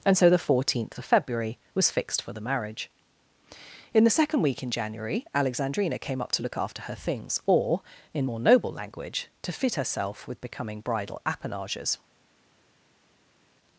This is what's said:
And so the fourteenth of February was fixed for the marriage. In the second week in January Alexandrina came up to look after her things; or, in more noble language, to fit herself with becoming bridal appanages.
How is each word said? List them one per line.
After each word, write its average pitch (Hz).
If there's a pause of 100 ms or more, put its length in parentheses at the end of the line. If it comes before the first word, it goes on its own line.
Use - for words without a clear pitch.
And 190
so 175
the 175
fourteenth 131
of -
February 117 (160)
was 190
fixed -
for 113
the 107
marriage. 110 (1040)
In 226
the 226
second 294
week 139
in 127
January 110 (100)
Alexandrina 139
came 131
up -
to -
look -
after -
her 113
things; -
or, 156 (300)
in 139
more 120
noble 156
language, 101 (160)
to -
fit -
herself 104
with 127
becoming 107
bridal 107
appanages. - (1800)